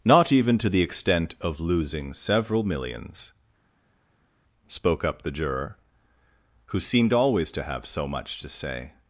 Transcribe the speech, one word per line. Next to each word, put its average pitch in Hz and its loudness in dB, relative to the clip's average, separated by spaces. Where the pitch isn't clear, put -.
"Not 160 6
even 120 4
to 107 0
the 92 4
extent 85 0
of 80 -4
losing 78 -2
several 110 -2
millions?" 64 -8
spoke - 0
up 78 -2
the 80 -4
juror 69 -4
who 95 -4
seemed 117 2
always 120 2
to 71 -6
have 65 -8
so 73 -4
much 69 -8
to 76 -12
say. 67 -8